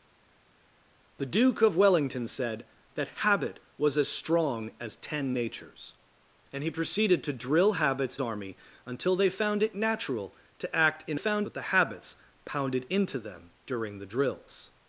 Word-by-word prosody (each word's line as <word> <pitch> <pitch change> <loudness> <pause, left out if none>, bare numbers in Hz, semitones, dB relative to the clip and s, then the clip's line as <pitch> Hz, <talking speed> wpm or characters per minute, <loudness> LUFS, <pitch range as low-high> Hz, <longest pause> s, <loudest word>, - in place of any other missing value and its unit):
The 140 - -3
Duke 225 - +3
of 215 -6 +5
Wellington 155 -11 +4
said 115 -2 -2 0.3
that - - -2
habit - - +1 0.2
was 150 -1 +2
as 145 -2 +3
strong 140 -10 +1
as 115 -3 -6
ten 135 -4 -3
natures, 120 -2 -5 0.6
and 140 +1 -6
he 165 - -1
proceeded 180 +4 +3
to 145 - +1
drill 155 - +3
habits 135 -6 +1
army 105 -6 -5 0.3
until 130 +10 0
they 195 -1 +4
found 210 +2 0
it 215 -2 +1
natural 220 +2 -1 0.2
to - - -6
act 155 -1 +3
in 150 - -3
found 210 +5 0
with 210 - -9
the - - -5
habits - - +2 0.3
pounded 130 -3 -3
into 190 -8 0
them 85 -6 -14
during 110 -6 -5
the 100 - -11
drills. 130 +8 -4
145 Hz, 155 wpm, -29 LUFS, 125-190 Hz, 0.6 s, of